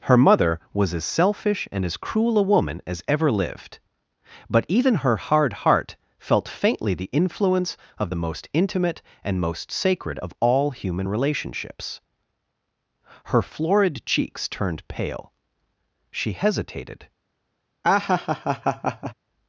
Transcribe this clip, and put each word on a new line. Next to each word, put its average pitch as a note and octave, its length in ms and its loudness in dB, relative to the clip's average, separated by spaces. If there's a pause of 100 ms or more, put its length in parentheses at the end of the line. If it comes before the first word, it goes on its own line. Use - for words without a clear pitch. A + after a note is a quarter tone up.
Her B2 160 6
mother A#2+ 420 6 (140)
was G2 200 2
as E2 120 -4
selfish G#3 640 0
and F#2+ 140 -2
as F2 120 -4
cruel A3+ 400 -2
a G3+ 100 2
woman G2+ 400 0
as F2 200 -6
ever D3 240 2
lived. - 480 -4 (720)
But A#2 180 4
even A#3+ 280 4
her B2+ 220 2
hard D3+ 360 0
heart - 420 0 (220)
felt - 300 0
faintly G3+ 460 0
the F2+ 180 -4
influence F#3 640 0 (220)
of F2+ 120 -2
the E2+ 140 -2
most E2 300 -6
intimate F3+ 500 0 (220)
and F#3 160 0
most - 300 -2
sacred E2+ 480 -2
of E2+ 220 -8
all C3+ 320 2
human F#2+ 360 -4
relationships. - 920 -6 (1300)
Her A#2+ 160 4
florid E3 600 0
cheeks - 440 -2
turned F2 400 -4
pale. - 440 -6 (800)
She - 220 -4
hesitated. F#2+ 720 -4 (2500)